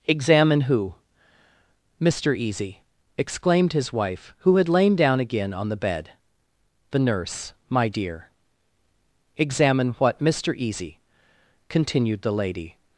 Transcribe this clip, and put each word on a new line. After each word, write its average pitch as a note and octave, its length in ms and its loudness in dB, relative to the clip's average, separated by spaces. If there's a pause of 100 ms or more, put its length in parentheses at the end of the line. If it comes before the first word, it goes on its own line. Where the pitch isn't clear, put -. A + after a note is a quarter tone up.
"Examine D3+ 540 4
who, A#2 340 -2 (1040)
Mister D#3+ 340 0
Easy?" G2+ 480 -6 (380)
exclaimed F3+ 540 0
his D3 200 -2
wife, G2+ 460 -4
who F#3 160 4
had F#3+ 120 2
lain F#3+ 280 4
down C3+ 240 4
again G#2 340 -2
on G2+ 160 -6
the G#2+ 80 -4
bed. F2+ 360 -6 (760)
"The C#3 100 0
nurse, G#2 520 -2 (160)
my B2 200 2
dear." F2+ 420 -6 (1040)
"Examine C3+ 580 2
what, B2 260 0
Mister D#3 340 -2
Easy?" G2+ 460 -8 (640)
continued B2 560 -2
the A2+ 80 -2
lady. F#2 460 -4 (200)